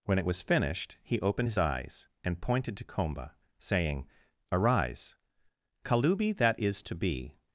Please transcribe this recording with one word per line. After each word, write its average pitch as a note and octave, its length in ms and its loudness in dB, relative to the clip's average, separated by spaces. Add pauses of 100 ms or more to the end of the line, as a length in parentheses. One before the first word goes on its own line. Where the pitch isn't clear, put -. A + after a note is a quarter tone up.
When F#2+ 140 2
it F2+ 60 -2
was F2 160 0
finished G2+ 640 -2
he A#2 180 -2
opened G2+ 260 0
his A2 140 0
eyes C#2+ 500 -2 (160)
and F2 180 -2
pointed A#2+ 360 -2
to - 60 -12
Komba, C#2+ 480 -4 (280)
saying: D#2 480 0 (440)
"Arise, F#2 640 0 (680)
Kalubi F#3 540 2
that A2+ 220 4
is G2+ 240 2
to - 120 -6
be." C#2 400 -2 (180)